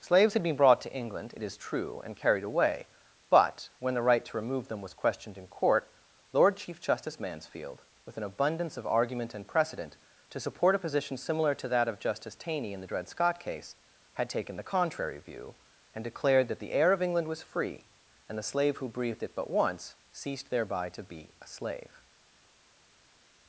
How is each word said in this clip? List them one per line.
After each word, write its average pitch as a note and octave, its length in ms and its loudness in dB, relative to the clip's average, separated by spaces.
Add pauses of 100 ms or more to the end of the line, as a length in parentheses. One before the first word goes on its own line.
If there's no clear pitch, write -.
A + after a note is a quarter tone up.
Slaves G3+ 320 6
had - 80 4
been E3 140 2
brought C3 260 8
to - 120 -10
England, A2 420 -6
it - 80 -8
is G2+ 140 -6
true, E2+ 480 -4
and G#2+ 100 -8
carried G#2 300 2
away; A2 420 0 (420)
but, F#2+ 400 6 (100)
when B2+ 160 -2
the B2 60 2
right A#2+ 220 4
to - 140 -8
remove A#2 320 -4
them G#2+ 120 -6
was F#2+ 120 -10
questioned G#2+ 440 -2
in F#2 100 -14
court, - 440 2 (400)
Lord F3+ 240 6
Chief F3 240 -12
Justice - 400 -2
Mansfield, D#2 640 -10 (220)
with A2+ 120 -12
an A2 60 -4
abundance D#3 540 -2
of A2 100 -6
argument A#2+ 480 0
and G2+ 100 -10
precedent G2 520 -2 (320)
to C#3 100 -8
support F3 340 2
a F#3+ 120 -2
position C#3 320 -2
similar D#3 380 0
to - 120 -8
that A#2+ 220 2
of G#2 100 -6
Justice A2 380 -6
Taney C#3+ 340 -6
in G2 80 -6
the F#2 80 -10
Dred F#2 220 -4
Scott F3 320 0
case, D#2+ 340 -8 (380)
had A#2+ 160 -2
taken G2+ 260 -4
the G2+ 160 -10
contrary G2+ 480 -2
view, C2 360 -14 (380)
and A2+ 120 -8
declared C3 420 2
that A2+ 140 -6
the G#2 100 -8
air D#3+ 220 4
of F3+ 100 0
England F3 240 0
was D#3+ 160 -8
free, - 400 -6 (460)
and A2 100 -6
the G#2+ 40 -6
slave C#3+ 340 0
who C3 100 -6
breathed A#2 360 -4
it G2+ 120 -8
but - 160 -6
once C3+ 460 -2 (160)
ceased - 380 -10
thereby G2 400 -2
to G#2 120 -14
be E2 380 -14
a - 60 -18
slave. - 560 -10 (1500)